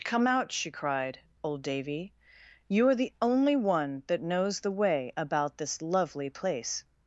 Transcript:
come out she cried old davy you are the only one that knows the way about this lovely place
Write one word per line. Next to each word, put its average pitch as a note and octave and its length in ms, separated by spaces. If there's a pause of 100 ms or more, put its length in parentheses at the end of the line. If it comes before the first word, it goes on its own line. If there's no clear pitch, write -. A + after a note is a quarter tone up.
come A#3+ 220
out B3+ 260
she - 200
cried C3+ 480 (240)
old D3 200
davy C#3+ 500 (560)
you G#3+ 180
are C4+ 80
the B3 260
only C4+ 360
one D#3 500
that F3 160
knows F#3 380
the G3+ 100
way F3 460
about D3 400
this - 240
lovely E3 480
place C#3 560 (200)